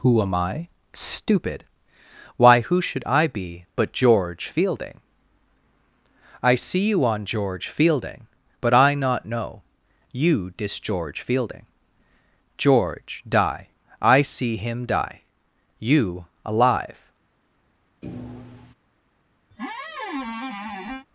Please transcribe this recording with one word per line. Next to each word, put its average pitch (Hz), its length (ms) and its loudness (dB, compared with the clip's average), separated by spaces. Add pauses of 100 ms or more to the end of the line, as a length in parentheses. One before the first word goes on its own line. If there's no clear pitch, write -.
"Who 120 160 4
am 98 140 0
I? 92 340 -4 (260)
stupid. - 680 0 (720)
Why, 120 260 8
who 180 200 0
should - 240 -6
I 147 220 0
be 90 480 -10
but 110 160 -2
George 98 560 2
Fielding?" 160 560 -4 (1400)
"I 123 140 4
see 190 320 -2
you 196 160 0
on 107 220 -2
George 98 420 -4
Fielding, 147 600 0 (340)
but 117 120 2
I 139 200 6
not 135 340 -2
know 110 340 -8 (480)
you 123 420 0
dis - 280 -4
George 85 400 -6
Fielding. 123 460 -4 (920)
George 113 680 0
die. 85 400 0 (320)
I 127 220 6
see 120 340 -2
him 117 300 -6
die. - 380 -4 (560)
You 107 480 0 (180)
alive. 110 640 0 (4000)